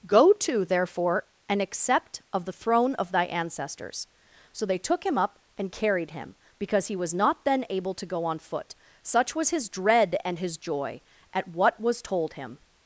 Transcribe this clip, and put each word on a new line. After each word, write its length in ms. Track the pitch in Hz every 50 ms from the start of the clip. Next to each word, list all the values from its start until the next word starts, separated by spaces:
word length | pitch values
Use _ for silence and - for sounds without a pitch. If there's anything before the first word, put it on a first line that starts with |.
| -
Go 280 | 175 202 214 294 370 415
to, 320 | - - - 269 214 185
therefore, 600 | - 185 180 180 175 - 180 175 175 170 202 - _ _ _ _
and 140 | - 202 202
accept 600 | 196 - - - - - 254 330 - _ - - _ _ -
of 120 | 190 170
the 80 | 185 -
throne 420 | - - 226 233 233 240 262 277
of 160 | - 196 180
thy 140 | 185 180 180
ancestors." 840 | - - 175 165 170 - - 139 - - - - - - - - _ _ _ _ _ _ - - _
So 140 | _ - 220
they 120 | 190 190
took 280 | 185 - - 339 349 -
him 120 | 392 294
up 220 | 202 185 208 _ _ _ _ _
and 140 | - 196 185
carried 400 | - - 214 214 196 180 165 156
him, 240 | 156 147 - 190 196 _ _ _ _ _
because 280 | 208 - 214 196 190
he 80 | - 214
was 180 | 180 180 165 170
not 320 | 180 202 262 330 _ _
then 200 | 277 269 262 247 -
able 240 | 196 190 180 196 190
to 120 | - 196
go 200 | 165 185 170 170
on 140 | 165 160 160
foot, 360 | - - - 147 - _ - _ _ _ _ _ _
such 320 | - - 233 254 - -
was 140 | 311 320 -
his 180 | - 320 240 -
dread 480 | - 185 185 214 226 233 214 175 165 - -
and 140 | 185 180 160
his 180 | 185 180 160
joy 440 | - - 175 151 143 139 120 113 143 _ _ _ _ _ _ -
at 140 | 190 -
what 320 | 185 165 170 190 - - -
was 220 | 214 233 240 -
told 320 | - - 190 180 160 156 -
him. 260 | 156 135 117 127 - _ _ _ _ _